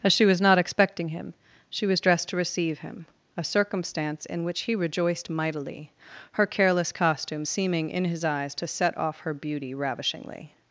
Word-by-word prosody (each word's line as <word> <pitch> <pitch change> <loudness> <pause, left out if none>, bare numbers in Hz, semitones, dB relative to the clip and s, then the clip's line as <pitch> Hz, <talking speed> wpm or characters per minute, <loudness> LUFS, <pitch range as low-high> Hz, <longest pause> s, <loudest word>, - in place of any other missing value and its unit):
As 195 - +7
she 220 - +6
was 190 -2 +5
not 195 -1 +8
expecting 180 -1 +2
him, 165 +2 -9 0.4
she 215 - -3
was 190 -3 +3
dressed 175 -2 +4
to 180 - -4
receive 175 -3 -1
him, 170 - -13 0.3
a 170 - -4
circumstance 170 -7 -1
in 170 0 -5
which 175 0 -2
he 230 -2 -1
rejoiced 175 -1 -1
mightily, 155 -2 -5 0.4
her 210 -1 +3
careless 180 -4 +3
costume 155 -2 0
seeming 165 -1 -1
in 180 0 -1
his 170 -1 -3
eyes 140 -2 -1
to 170 - -5
set 175 +1 0
off 155 0 -3
her 160 - -4
beauty 145 -3 -6
ravishingly. 140 -1 -4
170 Hz, 180 wpm, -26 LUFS, 155-185 Hz, 0.4 s, not